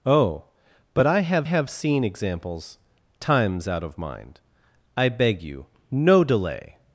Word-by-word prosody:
Oh, 130 - +3 0.5
but 130 - +4
I 170 +7 +4
have 170 -4 0
have 155 -3 -1
seen 145 -2 -1
examples 90 -5 -7 0.4
times 105 - +1
out 90 -3 -4
of 80 -4 -11
mind. - - -12 0.6
I 125 +1 +3
beg 120 -7 0
you, 70 -4 -13 0.2
no 175 +7 +6
delay!" 105 - -3
125 Hz, 140 wpm, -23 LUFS, 90-150 Hz, 0.6 s, no